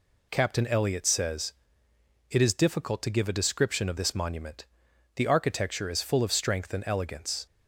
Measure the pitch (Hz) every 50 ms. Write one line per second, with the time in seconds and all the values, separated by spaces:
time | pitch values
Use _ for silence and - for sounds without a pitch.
0 | _ _ _ _ _ _ - - 127 - - - 120 117 117 110 107 101 92 87
1 | - - - - 90 82 80 76 - - _ _ _ _ _ _ _ _ _ _
2 | _ _ _ _ _ _ - 127 127 117 - - 165 160 - 160 - - 110 -
3 | - 117 104 117 104 101 95 98 92 - - - 143 127 - - 107 92 87 87
4 | 90 - - 95 87 85 82 80 78 78 - - - _ _ _ _ _ _ _
5 | _ _ _ - 120 117 139 160 - 135 - - 101 92 - - 101 90 85 -
6 | - - 143 131 120 101 - - - - 101 92 90 - - 95 - 110 104 95
7 | 92 85 - 76 - - - - - _ _ _ _